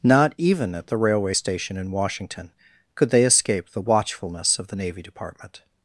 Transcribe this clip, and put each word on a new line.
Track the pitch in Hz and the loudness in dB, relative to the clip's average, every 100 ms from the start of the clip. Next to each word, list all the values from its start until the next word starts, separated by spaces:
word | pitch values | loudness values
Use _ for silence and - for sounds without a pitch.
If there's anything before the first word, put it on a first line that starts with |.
Not | 123 135 151 - | 6 6 4 2
even | 170 185 107 | 0 0 -2
at | 85 - | -6 -6
the | 113 | 0
railway | 110 107 95 | 2 2 0
station | 95 - 90 - 95 | -2 -2 -6 -6 -8
in | 95 | -6
Washington | 95 98 - 92 - 87 _ _ _ _ - | -4 -4 -6 -12 -12 -16 _ _ _ _ -2
could | 127 | 2
they | 123 | 4
escape | 127 - - 98 - | 6 4 2 -2 -4
the | 110 | -8
watchfulness | 101 110 - - 90 85 87 - | 2 2 2 -8 -10 -4 -2 -2
of | 92 | -4
the | |
Navy | 98 95 90 | -6 -6 -8
Department. | 85 - 85 - 95 - _ _ | -16 -14 -14 -14 -20 -20 _ _